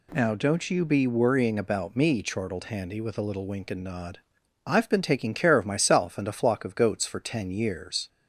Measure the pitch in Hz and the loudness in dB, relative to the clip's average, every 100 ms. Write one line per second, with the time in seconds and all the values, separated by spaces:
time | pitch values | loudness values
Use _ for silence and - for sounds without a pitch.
0 | _ 156 113 104 139 165 - 180 160 147 | _ 0 0 2 0 0 -2 -2 2 2
1 | 127 117 120 135 117 104 98 101 87 120 | 2 4 4 4 2 0 -2 -2 -2 0
2 | 160 120 - - 92 90 - 107 90 107 | 2 2 -2 -6 -6 -8 -6 -8 -6 -6
3 | 110 101 104 98 98 101 92 95 92 90 | -6 -4 -4 -4 -6 -8 -6 -8 -8 -8
4 | 87 90 _ _ _ _ - 180 - 202 | -10 -12 _ _ _ _ 0 0 2 0
5 | 170 135 113 110 170 139 101 101 - 147 | 2 0 0 2 6 6 4 -2 4 4
6 | 87 - 101 - 127 104 98 - 117 95 | 2 -6 -6 0 0 0 -4 2 2 2
7 | - 98 - 117 92 95 113 82 82 - | -6 -6 -8 -6 -4 -2 -2 -4 -6 -8
8 | - _ | -8 _